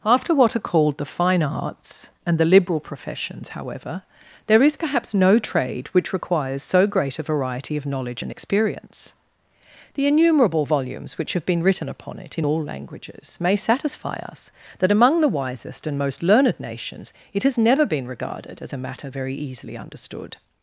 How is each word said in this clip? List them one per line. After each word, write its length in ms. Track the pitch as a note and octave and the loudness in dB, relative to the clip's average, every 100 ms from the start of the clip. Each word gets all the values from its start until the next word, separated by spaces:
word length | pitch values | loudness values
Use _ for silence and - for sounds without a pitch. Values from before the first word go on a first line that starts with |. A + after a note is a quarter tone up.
After 280 | G#3 B3+ - | 4 2 4
what 220 | D4 A#3 | 4 4
are 100 | A3+ | 2
called 320 | - E3+ D3+ C#3 | 0 2 2 0
the 80 | |
fine 380 | D3+ - F3+ F3+ | -8 0 2 2
arts, 640 | D3+ C3+ D3+ - - - - _ | 0 -2 -6 -8 -18 -18 -18 _
and 140 | - E3 | -2 2
the 60 | |
liberal 340 | E3 F#3+ F3 D#3+ | 8 6 6 -4
professions, 720 | - C#3 - B2 - - - | -4 -10 -10 -8 -10 -10 -12
however, 520 | D3+ C3+ A#2 A#2 E3+ _ _ - - - | -10 -10 -8 -8 -10 _ _ -20 -16 2
there 160 | A3 | 6
is 120 | C#4+ | 6
perhaps 380 | - D4 C4+ - | 2 -2 -2 0
no 240 | G3 F#3 A3+ | 2 6 4
trade 520 | - E3+ C3 B2 - | 2 -2 -2 -6 0
which 220 | F#3 - | 0 0
requires 520 | F#3 - E3 C3+ C#3 | -6 -2 -2 0 -4
so 240 | - F#3 G3+ | 2 2 4
great 320 | G3 C#3 - | 2 -2 -4
a 40 | |
variety 540 | - D3+ B2+ B2+ - D3+ | -2 -2 -2 -4 -4 -4
of 80 | |
knowledge 380 | C#3 C3+ B2 B2 | -2 -4 -4 -6
and 100 | B2+ | -8
experience. 840 | - - G3+ A3 - - - - _ _ _ _ _ _ - - | -10 -2 0 0 -4 -12 -18 -18 _ _ _ _ _ _ -20 -10
The 120 | - C#4 | -2 2
innumerable 600 | D4+ E4 D#4 G#3+ D#3+ C#3 | 6 6 6 4 4 2
volumes 500 | D3+ B2+ A#2+ C3+ - | 0 0 -8 -8 -6
which 160 | D#3 | -4
have 140 | F3 - | -2 0
been 160 | E3+ | 2
written 260 | E3+ F#3+ C3 | 2 0 -4
upon 300 | - - - | -8 -12 -12
it 180 | - - | -10 -2
in 80 | |
all 180 | D3+ D#3 | 0 0
languages, 760 | D3 C#3+ C#3 B2+ - - - - | -2 -8 -10 -14 -16 -16 -18 -4
may 160 | F3 | 0
satisfy 640 | G3+ - B3+ - - - - | 0 2 0 0 -6 -8 -8
us, 340 | - - - _ - - | -10 -16 -20 _ -20 -2
that 100 | F3+ | 2
among 300 | G#3 B3 E4 | 6 6 4
the 80 | D4+ | 2
wisest 580 | D#3 C3 B2+ - - D#3 | 0 -4 -6 -10 -8 -4
and 100 | C#3+ | -2
most 280 | C#3 - | -2 -2
learned 340 | E3+ A#3 C#4 - | 4 4 4 0
nations, 560 | B2 A2 - - F#2 _ _ | -8 -10 -12 -12 -14 _ _
it 120 | G3 | 0
has 120 | C4+ B3 | 0 4
never 300 | A3+ C4+ C4 | 4 4 2
been 220 | D3 B2 | 0 -4
regarded 540 | B2+ - - - - | -8 -8 -8 -12 -12
as 100 | B2+ | -8
a 60 | C3 | -8
matter 320 | C3 C3 C#3 | -8 -8 -10
very 260 | C3 C3 C3+ | -6 -6 -6
easily 420 | C#3+ B2+ B2+ A#2+ | -8 -8 -12 -12
understood. 600 | A2+ - - - F2 - _ _ | -12 -12 -12 -12 -12 -16 _ _